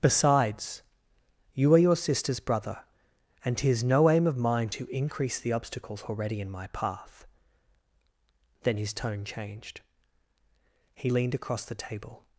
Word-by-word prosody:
Besides, 140 Hz, -7 st, +4 dB, 0.7 s
you 145 Hz, +4 st, +6 dB
are 165 Hz, -, +8 dB
your 175 Hz, -1 st, +6 dB
sister's 145 Hz, -6 st, -1 dB
brother, 115 Hz, -4 st, -3 dB, 0.6 s
and 125 Hz, -, 0 dB
'tis 120 Hz, 0 st, +1 dB
no 135 Hz, +6 st, +6 dB
aim 165 Hz, +2 st, +5 dB
of 165 Hz, -4 st, +2 dB
mine 120 Hz, -2 st, 0 dB
to 125 Hz, +4 st, -7 dB
increase 135 Hz, -2 st, -3 dB
the 120 Hz, -, -3 dB
obstacles 110 Hz, -2 st, -6 dB
already 105 Hz, -1 st, -5 dB
in 95 Hz, -1 st, -7 dB
my 95 Hz, 0 st, -10 dB
path." -, -, -7 dB, 1.4 s
Then 120 Hz, -4 st, 0 dB
his 105 Hz, 0 st, -4 dB
tone 105 Hz, -3 st, -5 dB
changed. 105 Hz, +1 st, -11 dB, 1.1 s
He 125 Hz, -, -4 dB
leaned 125 Hz, +1 st, +1 dB
across 135 Hz, -, -5 dB
the -, -, -11 dB
table. -, -, -11 dB
125 Hz, 140 wpm, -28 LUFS, 110-140 Hz, 1.4 s, are